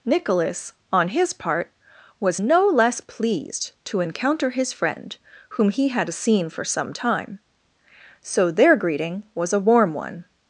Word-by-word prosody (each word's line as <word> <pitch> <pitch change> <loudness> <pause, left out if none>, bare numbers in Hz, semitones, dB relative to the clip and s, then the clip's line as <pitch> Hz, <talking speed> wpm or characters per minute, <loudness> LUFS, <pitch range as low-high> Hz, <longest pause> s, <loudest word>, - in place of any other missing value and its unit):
Nicholas, 230 - -1 0.2
on 180 -2 +3
his 355 - 0
part, - - -3 0.5
was 190 -3 0
no 335 - +4
less 240 - +3
pleased 230 - -4
to 200 -5 -2
encounter 260 - -1
his 255 0 -2
friend, - - -4 0.3
whom 220 -4 +2
he 275 +7 +1
had 180 -10 -2
seen 200 -4 +1
for - - -8
some - - -3
time; 235 -4 -3 0.8
so, 180 -5 +1
their 325 - +7
greeting 170 - -3
was 175 +3 -3
a 205 - +3
warm 220 -4 +5
one. 175 +4 -9
215 Hz, 150 wpm, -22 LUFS, 180-255 Hz, 0.8 s, their